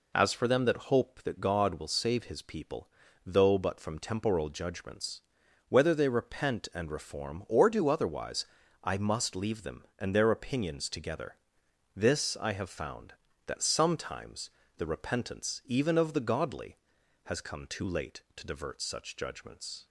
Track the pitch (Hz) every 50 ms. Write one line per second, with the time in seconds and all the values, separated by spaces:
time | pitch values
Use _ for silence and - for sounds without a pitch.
0 | _ _ - 101 101 101 - - 123 117 127 127 127 117 104 - - - 135 131
1 | 123 - _ - - - 82 95 95 98 101 104 101 98 87 78 80 78 - -
2 | - 113 120 120 - - 78 - - - - 78 71 _ - - - _ _ _
3 | - - _ _ _ 95 90 101 98 98 98 98 90 90 - - - - 78 78
4 | - - 110 110 104 113 95 82 76 76 73 - 87 90 85 - - - - -
5 | - - - - _ _ _ _ _ _ _ _ _ _ 107 123 143 170 165 147
6 | 147 135 120 117 - _ - - 151 143 120 95 - - - 87 82 76 76 73
7 | - - - 73 69 69 76 82 - - 110 127 180 233 220 220 170 139 147 -
8 | 123 87 73 64 58 58 60 - - _ _ _ _ _ _ _ - 90 95 101
9 | 104 104 104 120 - - - 92 98 107 110 110 90 71 62 62 - _ _ _
10 | 101 95 95 107 110 113 104 - - - 139 131 104 82 71 67 - - - 90
11 | 82 82 80 - 57 - - _ _ _ _ _ _ _ _ _ _ _ _ 92
12 | 101 120 147 - - - - - 87 110 104 95 98 87 - - 80 67 64 58
13 | 60 - - _ _ _ _ _ _ - - - - - - - 156 170 170 -
14 | - - - 58 57 57 - - - - _ _ _ _ _ - - 76 78 -
15 | - - 127 120 110 - - 58 - - - - _ - 120 131 143 165 165 165
16 | 165 156 147 151 117 113 113 131 170 139 76 64 55 50 - _ _ _ _ _
17 | _ _ _ _ _ - 90 - - - - 76 69 - - - 104 98 87 78
18 | 67 62 _ - _ _ _ - - - 76 69 73 67 65 - - - - 60
19 | - - - - 67 65 - - - - - _ - - - - - _